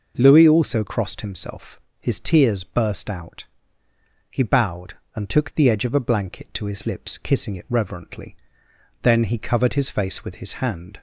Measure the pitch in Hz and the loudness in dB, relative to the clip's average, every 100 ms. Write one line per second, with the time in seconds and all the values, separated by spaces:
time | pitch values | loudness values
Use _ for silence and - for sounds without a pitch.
0 | _ - 131 151 160 160 156 117 107 - | _ 4 6 8 6 6 2 0 -2 -4
1 | - - 104 92 - - - - _ _ | -2 -2 -2 -4 -4 -6 -18 -20 _ _
2 | - - - 160 127 98 - - 110 101 | -2 0 2 4 4 0 -2 -2 0 -2
3 | - 92 85 - - _ _ _ _ _ | -2 -8 -10 -18 -20 _ _ _ _ _
4 | _ _ _ - 123 131 104 85 90 - | _ _ _ -4 0 0 0 -6 -14 -20
5 | _ - 101 151 - - 135 110 120 139 | _ -8 0 0 0 0 2 2 -2 -2
6 | 123 110 95 - - - 104 101 - 92 | 0 -2 -2 -10 -12 -8 -4 -4 -4 -4
7 | - - - - - 95 - 120 101 87 | 0 0 2 2 2 -4 -2 -2 -2 -8
8 | - - - - _ _ _ _ _ _ | -12 -14 -14 -18 _ _ _ _ _ _
9 | 123 117 107 117 - 120 123 143 135 - | 2 2 0 -2 -2 0 2 0 0 0
10 | 95 - 101 - - - 127 87 90 - | -2 -2 -4 -6 -4 -2 -4 -6 -12 -16